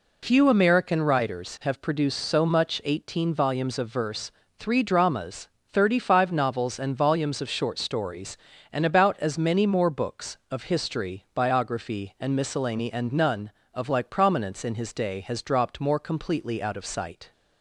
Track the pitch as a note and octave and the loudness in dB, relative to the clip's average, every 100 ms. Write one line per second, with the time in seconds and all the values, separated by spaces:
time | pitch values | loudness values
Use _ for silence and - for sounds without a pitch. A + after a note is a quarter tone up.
0 | _ _ - B3+ C#4 A3 F3+ F3+ - D#3+ | _ _ 2 6 8 6 6 6 4 0
1 | D3+ C3 A2 F2+ F2+ - D3 C3 - D3+ | 4 2 2 -4 -10 -6 -4 -2 -2 0
2 | C#3+ - - D3+ E3 E3 D#3+ - C#3+ D3+ | 0 0 0 2 4 2 0 -2 -4 -4
3 | - E3+ E3+ D#3+ C3+ C3 C3 B2 A2+ B2+ | -4 -2 -2 0 0 0 -2 -4 -4 -4
4 | A2 G#2+ - _ _ _ - B3 A3 F3+ | -4 -6 -12 _ _ _ -2 0 2 4
5 | F3+ A#2+ E2+ - - _ _ G3+ G#3 B3 | 4 0 -6 -12 -18 _ _ 2 4 2
6 | - F#3 F#3 E3 C3+ B2 B2 - C3+ C3 | 4 4 4 2 0 0 -4 -4 -6 2
7 | D3 D#3+ D3 C3+ C3 - B2 - - A#2+ | 2 2 0 -4 -6 -2 -4 -4 -4 -4
8 | F#2+ F2 G2 - - - _ - E3 F3+ | -4 -8 -12 -16 -20 -20 _ -4 2 4
9 | G3 - D#3+ D3 E3 F3+ G#3 F#3+ F3 C3+ | 4 2 -2 0 0 2 2 2 0 0
10 | A2 - - - _ B2+ - F3 - B2 | -6 -6 -16 -16 _ -10 -2 -4 -2 -6
11 | F#2+ F#2 _ - B2+ B2+ A#2 A#2 - G#2+ | -6 -8 _ -2 0 0 0 -6 -4 -6
12 | G2 _ C3 C3+ C3+ D3 B2+ A2+ A#2 A#2+ | -6 _ -2 -2 -2 -2 -2 -2 -4 -4
13 | A#2+ C#3+ D#3 G#2+ G#2+ _ _ - B2 B2+ | -2 0 0 0 -8 _ _ -10 -2 -2
14 | A#2 - G3 D#3+ G2 - B2 A2 A#2 - | -2 0 2 2 -2 -6 -6 -6 -6 -4
15 | G#2+ F#2+ F2+ A#2+ - C3 A#2+ - C#3 D3 | -4 -4 -6 -8 -2 0 0 -2 -2 -2
16 | - D#3+ - D#3+ A#2 A2+ G#2 G2 - - | -2 -6 -2 -4 -2 -4 -4 -6 -8 -8
17 | E2+ F2 - _ _ _ | -8 -12 -20 _ _ _